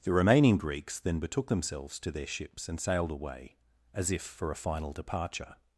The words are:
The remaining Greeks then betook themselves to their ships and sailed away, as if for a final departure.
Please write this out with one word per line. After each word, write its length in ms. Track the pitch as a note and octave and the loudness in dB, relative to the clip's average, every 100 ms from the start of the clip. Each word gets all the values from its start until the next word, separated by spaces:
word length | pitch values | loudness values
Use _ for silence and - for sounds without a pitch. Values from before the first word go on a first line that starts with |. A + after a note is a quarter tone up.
The 80 | - | 4
remaining 460 | F2+ F#2+ C3+ C#3 G2+ | 4 8 8 8 6
Greeks 420 | D2+ C#2+ - - | 2 -6 -8 -6
then 200 | F#2 E2 | -2 -2
betook 320 | E2 - C3 | -2 -4 0
themselves 500 | F#2 - D2 C#2 - | -2 -2 -8 -10 -10
to 140 | F2+ | -8
their 140 | D2+ C#2 | -8 -8
ships 420 | - D#2 - - | -8 -10 -12 -10
and 100 | E2 | -6
sailed 320 | - F2+ E2+ | -2 0 0
away, 460 | D2 C#2+ C2 C2 _ _ _ _ | -4 -8 -10 -16 _ _ _ _
as 200 | - F2+ | -4 -2
if 100 | F2+ | -2
for 260 | - - D#2+ | -4 -6 -4
a 140 | D2 | -4
final 300 | F2 D#2 D2+ | -4 -4 -6
departure. 640 | D2 - F#2 E2+ - - - _ | -8 -6 -4 -4 -8 -14 -18 _